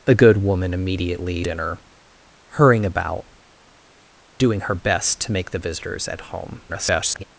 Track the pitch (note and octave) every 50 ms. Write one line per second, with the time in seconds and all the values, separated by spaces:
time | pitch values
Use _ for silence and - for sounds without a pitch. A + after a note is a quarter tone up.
0 | _ - B2+ G#2+ B2 A2+ G#2+ G#2 G2+ G2 G2 F2+ F#2 F2+ F2 F#2 F#2 F#2 F#2+ F#2
1 | F#2 F2 F2 E2+ F2 F2+ F2 F2 E2+ E2+ E2 E2 D#2+ D#2+ E2+ - - - - -
2 | _ _ _ _ _ - - _ _ - - - D3+ C3 A#2+ A2 G#2 F#2+ F2+ F2
3 | E2+ E2 E2 - - - - - _ - _ _ _ - _ _ _ _ _ _
4 | _ _ _ _ _ _ _ - C3 A#2+ G#2+ G2 - - G2+ F2 - G#2 F#2 E2+
5 | - - - - - - G#2 F#2 F2+ - - F#2 F2+ F2 E2 - - - - -
6 | - - - - - - - F2 - - - - - - - - - - F2+ E2
7 | - - - - - - -